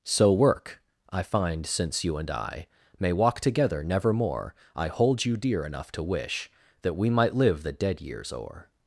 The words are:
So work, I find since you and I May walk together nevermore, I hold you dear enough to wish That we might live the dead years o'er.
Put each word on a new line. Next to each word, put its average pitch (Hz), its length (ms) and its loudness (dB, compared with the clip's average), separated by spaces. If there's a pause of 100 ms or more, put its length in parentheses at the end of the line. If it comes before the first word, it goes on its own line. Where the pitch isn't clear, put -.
So 104 300 6
work, - 480 2 (300)
I 95 100 -2
find 85 460 0
since - 360 -2
you 80 140 -2
and 76 140 -6
I 62 340 -8 (340)
May 90 140 2
walk 110 280 2
together 117 420 0
nevermore, 92 720 0 (220)
I 80 120 -2
hold 120 360 0
you 120 140 0
dear 104 260 -2
enough 73 280 -10
to 82 100 -6
wish 82 480 -6 (320)
That 87 120 -2
we 104 160 0
might 117 240 2
live 101 300 2
the 76 80 -4
dead 95 280 -2
years 57 320 -10
o'er. 62 360 -12 (200)